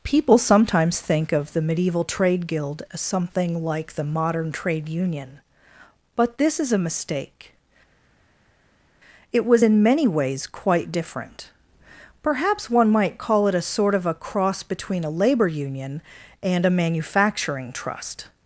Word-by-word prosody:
People 275 -6 +5
sometimes 205 -7 +4
think 160 -1 -1
of 150 -2 -1
the 165 - 0
medieval 170 +2 0
trade 180 -1 0
guild 150 -2 -5
as 170 -3 -8
something 175 -2 -2
like 155 -1 -5
the 155 - -5
modern 160 +1 -2
trade 155 -1 -4
union, 155 -5 -5 0.8
but 235 +1 +1
this 310 +2 +2
is 290 -6 -1
a 215 - +4
mistake; 170 -4 -5 1.8
it 235 -2 +1
was 235 -1 +6
in 215 -2 +6
many 260 +6 +5
ways 140 - -2
quite 175 -4 -1
different. 170 -1 -8 0.7
Perhaps 355 +7 0
one 235 -2 +5
might 215 -4 +2
call 210 -3 +2
it 195 - 0
a 175 - +1
sort 205 +4 0
of 195 -3 0
a 165 - 0
cross 190 +3 -3
between 185 -1 -5
a 155 - -4
labor 210 - +2
union 140 -1 -7 0.4
and 185 -2 0
a 185 - +4
manufacturing 165 - 0
trust. - - -8
180 Hz, 145 wpm, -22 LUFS, 160-210 Hz, 1.8 s, was